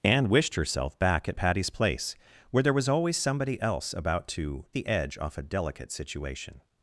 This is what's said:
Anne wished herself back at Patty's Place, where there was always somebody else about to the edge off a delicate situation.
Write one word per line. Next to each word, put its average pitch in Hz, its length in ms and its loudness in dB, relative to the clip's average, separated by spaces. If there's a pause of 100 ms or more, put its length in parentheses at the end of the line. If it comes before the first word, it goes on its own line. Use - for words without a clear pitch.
Anne 117 260 4
wished 135 260 4
herself 73 420 -2
back 90 320 2
at - 80 -6
Patty's 90 340 0
Place, - 460 -2 (360)
where 127 120 4
there 139 100 4
was 135 140 2
always 165 300 2
somebody 135 440 -2
else 104 320 -2
about 82 360 -2
to 73 440 -6
the - 140 -6
edge 78 320 -2
off 76 200 -6
a 73 40 -8
delicate 78 500 -4
situation. - 680 -8 (220)